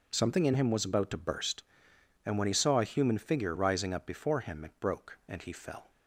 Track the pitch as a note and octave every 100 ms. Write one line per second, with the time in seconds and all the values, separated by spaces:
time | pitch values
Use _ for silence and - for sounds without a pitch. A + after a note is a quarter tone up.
0 | _ - A#2 F#3 D3+ C3 B2+ A2 G2 G2+
1 | G2 F2+ - - - - _ _ _ -
2 | _ _ - G#2 G2+ G2 D3 C3 G#2+ -
3 | C3 G#2+ - D#3 G2 D#2+ F#2+ F#2+ F#2+ F2+
4 | - F2+ D3 D3 - D#2 D#2 _ G2+ E2
5 | - - - F#2 - E2+ - - - _